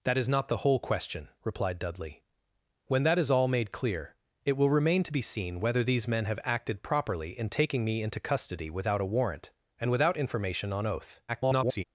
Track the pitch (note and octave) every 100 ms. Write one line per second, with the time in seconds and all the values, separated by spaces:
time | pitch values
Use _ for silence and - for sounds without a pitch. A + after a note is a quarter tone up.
0 | - B2+ A#2+ C#3 - A2+ C#3+ C3 - G2+
1 | - D#2+ D2+ _ A2+ - F#2+ F2+ F2+ F2
2 | D#2+ - _ _ _ _ _ _ _ C3
3 | D3 F3 C3+ C3 B2+ B2+ G#2+ - B2 F2
4 | D2 _ _ _ - C3+ C#3 D3 D#3 F3+
5 | F3+ D3 - - F2+ F2 A2 A#2+ A#2+ B2
6 | A2 A2+ G#2+ G#2+ C3 A#2+ - G2+ - D3
7 | B2 F2 D#2+ G#2 A2 - D#3 C3 A2 A2
8 | G#2+ A2+ - C#3 - E2 D#2 F2 G2 G#2
9 | G2 A2+ A#2 D2 - _ _ _ A#2 B2
10 | D#3 F3+ C3+ A2 G2 F2 G2+ G2 G#2+ E2+
11 | - - - A#2+ C3 C3 B2 G#2+ F2+